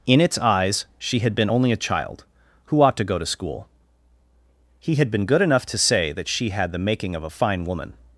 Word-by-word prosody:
In 130 +2 +6
its 175 +2 +3
eyes 95 +1 +1
she 125 - -2
had 115 -3 -1
been 110 -2 +1
only 120 +3 +2
a 110 - +1
child, - - -4 0.4
who 150 -1 +2
ought 135 -3 +6
to 110 - -1
go 90 -2 -2
to 85 - -7
school. - - -6 1.1
He 160 - -2
had 150 -6 +2
been 105 -2 -1
good - - +3
enough 135 -10 +3
to - - -6
say - - +3
that - - -8
she 115 -4 -1
had 95 -3 -3
the 90 - -7
making 100 -2 -3
of 80 - -8
a 80 - -8
fine 95 -1 -2
woman. 90 -2 -8
110 Hz, 230 wpm, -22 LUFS, 95-125 Hz, 1.1 s, In